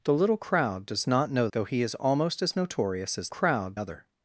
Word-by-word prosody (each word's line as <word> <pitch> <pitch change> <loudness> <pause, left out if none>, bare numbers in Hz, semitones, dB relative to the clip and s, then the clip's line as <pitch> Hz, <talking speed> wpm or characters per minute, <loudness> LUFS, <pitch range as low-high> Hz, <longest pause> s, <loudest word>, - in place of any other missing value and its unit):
The 145 - +4
little 200 +9 +4
crowd 125 - 0
does 105 0 -2
not 130 +4 +3
know 125 -3 +2
though 110 -2 -1
he 120 +4 -1
is 115 -3 -2
almost 150 +7 +1
as 185 +2 0
notorious 95 - -2
as - - -5
crowd 95 +1 0
other. 105 -1 -9
125 Hz, 210 wpm, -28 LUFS, 105-165 Hz, -, The